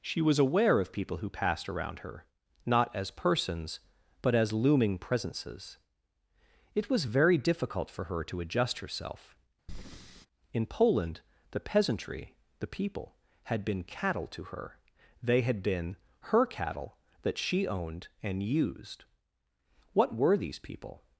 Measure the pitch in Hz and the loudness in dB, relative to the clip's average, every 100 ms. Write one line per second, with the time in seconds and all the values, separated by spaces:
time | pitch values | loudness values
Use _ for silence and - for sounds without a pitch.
0 | - 170 156 143 135 170 226 120 92 - | -4 2 4 6 4 6 6 4 2 -4
1 | 95 85 101 - 95 85 - 87 78 85 | -4 -4 -4 0 0 0 -4 -4 -6 -8
2 | - - _ _ _ _ - 120 120 101 | -12 -14 _ _ _ _ 2 2 2 -2
3 | 98 - 175 170 - 82 78 - _ _ | -6 -2 0 2 0 -6 -6 -12 _ _
4 | _ _ 131 117 110 110 131 147 107 92 | _ _ 2 4 4 4 4 6 4 0
5 | - 123 - - - - - - _ _ | -2 -2 -2 -8 -10 -12 -16 -20 _ _
6 | _ _ _ _ _ _ _ - 208 254 | _ _ _ _ _ _ _ -4 0 0
7 | 127 120 165 170 160 170 127 - - - | 2 6 6 6 2 0 -2 -2 -4 -6
8 | 85 85 78 90 85 117 123 - 92 - | -4 -4 -4 -4 -2 0 0 -4 -8 -8
9 | - - - _ _ _ - - - - | -8 -12 -16 _ _ _ -10 -10 -10 -16
10 | - - - _ _ 120 110 - 233 131 | -18 -20 -20 _ _ -4 -4 2 4 4
11 | 82 80 _ _ _ 104 - 208 202 110 | 0 -6 _ _ _ -8 0 2 2 -2
12 | - 71 69 _ _ _ 110 - 196 - | -6 -10 -12 _ _ _ -8 -4 -6 -6
13 | - _ _ _ - 113 107 95 87 - | -12 _ _ _ -6 -4 -2 -4 -6 -4
14 | 190 123 78 - 87 - - - _ _ | -4 -2 -6 -10 -10 -10 -12 -16 _ _
15 | _ _ 120 123 123 110 98 90 85 92 | _ _ 2 4 4 0 0 0 -2 -8
16 | _ _ - 220 247 - 80 73 65 _ | _ _ 0 2 2 -2 -4 -4 -10 _
17 | _ _ 101 - - 180 196 95 82 82 | _ _ -4 -2 -2 -2 0 -2 -4 -8
18 | - _ 104 95 101 151 113 60 - - | -12 _ -4 -2 0 0 0 -4 -14 -18
19 | _ _ _ _ _ _ _ _ _ - | _ _ _ _ _ _ _ _ _ 2
20 | 285 113 147 196 82 - - - - - | 2 2 2 2 0 -8 -12 -12 -12 -16
21 | _ | _